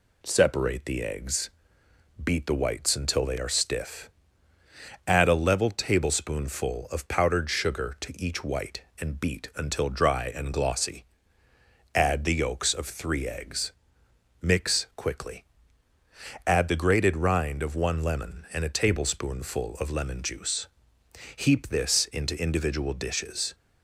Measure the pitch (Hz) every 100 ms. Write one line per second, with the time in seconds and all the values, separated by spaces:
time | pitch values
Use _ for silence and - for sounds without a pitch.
0 | _ _ - - 76 69 64 65 - 64
1 | 55 50 62 - - _ _ _ _ _
2 | _ - - 87 71 71 64 58 - 71
3 | 71 - 65 64 64 - - 60 - -
4 | - _ _ _ _ _ _ - - -
5 | - 90 87 82 82 98 113 - - 95
6 | 78 - - 76 69 - 65 60 - 78
7 | - - 87 87 76 - - 69 64 -
8 | - - 90 85 71 69 50 - _ -
9 | 80 71 - 65 - - 76 - 71 65
10 | 78 65 62 71 69 71 67 - - -
11 | _ _ _ _ _ _ _ _ _ -
12 | 73 73 76 82 65 64 - - 76 -
13 | 90 73 62 - - - - _ _ _
14 | _ _ _ _ 85 90 - - - -
15 | 78 71 - - _ _ _ _ _ _
16 | _ - - - - 90 85 80 90 104
17 | 101 80 90 92 76 71 73 82 85 82
18 | 80 76 57 64 - 80 78 - 110 73
19 | 71 - 69 64 65 67 57 57 76 76
20 | 67 64 62 57 - - - _ _ _
21 | _ - - - - 139 - 73 65 -
22 | - 82 71 - 82 78 76 76 69 65
23 | 64 - - - - - _ _